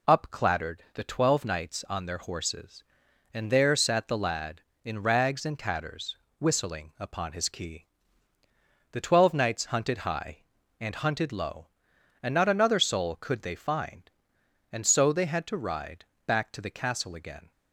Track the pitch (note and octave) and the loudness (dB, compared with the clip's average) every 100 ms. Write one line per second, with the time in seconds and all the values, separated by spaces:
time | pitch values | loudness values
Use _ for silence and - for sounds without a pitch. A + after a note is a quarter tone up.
0 | - D3+ - - G#2+ F2 D#2+ E2+ - - | 8 6 4 0 2 2 -2 -8 -12 -12
1 | - - B2+ C#3+ A#2 F2 E2 - - G2 | -8 2 4 4 2 -4 -4 -10 -6 -6
2 | F2+ F2 - F2 - E2 E2+ - _ _ | -6 -8 -6 -4 -4 -6 -14 -20 _ _
3 | _ _ _ A2+ A2 C3 C#3 D3 - A2+ | _ _ _ -8 2 4 4 4 2 0
4 | - A2+ F#2 E2 D#2 D#2+ _ _ A#2 A2 | -2 -2 0 -2 -6 -12 _ _ -10 -2
5 | G#2 A#2 C3 C#3 D#3 D3 G#2+ E2 D#2+ - | 2 4 2 -2 -6 -6 -4 -4 -6 -12
6 | - - _ _ D#3 D3+ F2+ D#2+ D2+ _ | -14 -14 _ _ 0 0 -4 -8 -12 _
7 | G2+ - E2 E2+ - - E2+ D#2+ _ _ | -10 -6 -8 -4 -6 -6 -10 -12 _ _
8 | _ _ _ _ _ _ _ _ _ A#2+ | _ _ _ _ _ _ _ _ _ -10
9 | - F3 F3+ D#3+ A#2+ A2+ - A#2 A2+ B2 | 4 6 6 4 0 0 -4 -2 -2 -2
10 | F#2+ D#2 - E2 _ _ _ _ A2 - | -2 -4 -6 -14 _ _ _ _ -8 -2
11 | D3+ C#3+ D#3+ G2+ D#2 D#2 D#2+ _ _ _ | -2 0 -4 -2 -6 -6 -18 _ _ _
12 | _ _ B2 D3 F#3+ G3 A3+ G#3 - G#2 | _ _ -2 2 2 4 4 4 2 0
13 | E2+ D#2+ - A#2+ F#2 E2 - D#3 - - | -2 -4 -4 -4 -4 -6 -4 -4 -4 -12
14 | _ _ _ _ _ _ _ A2+ A2 - | _ _ _ _ _ _ _ -2 2 6
15 | C#3+ D#3 F3 E3+ - C#3+ G#2 D#2 D2 D#2+ | 6 4 0 -2 -4 -6 -4 -4 -6 -14
16 | - _ - A2+ G#2+ - G2+ - B2+ A#2+ | -20 _ 0 0 0 -8 -10 -4 -4 -4
17 | F#2+ E2 D#2+ C#2+ - _ _ | -6 -8 -12 -14 -18 _ _